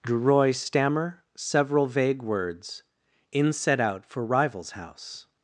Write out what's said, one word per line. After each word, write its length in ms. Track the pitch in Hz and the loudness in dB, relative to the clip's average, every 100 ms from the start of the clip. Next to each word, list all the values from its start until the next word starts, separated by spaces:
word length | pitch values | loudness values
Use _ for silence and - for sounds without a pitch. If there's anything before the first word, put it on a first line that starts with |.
Duroy 460 | - 120 127 139 135 | -2 0 4 6 4
stammer 720 | 127 - 143 139 151 170 - _ | 0 -2 0 0 0 -4 -10 _
several 500 | - - 147 139 147 | -14 -2 0 2 2
vague 380 | 139 131 131 135 | 2 2 0 0
words 580 | 113 104 90 85 - - _ _ _ _ _ | -2 -2 -2 -8 -14 -20 _ _ _ _ _
in 200 | 143 147 | 0 0
set 300 | 147 - 135 | 0 0 2
out 240 | 110 95 _ | 2 -2 _
for 180 | 131 | -8
Rival's 460 | 113 127 147 98 82 | 0 0 0 -4 -12
house. 560 | 92 85 - - - - _ | -14 -14 -16 -18 -18 -20 _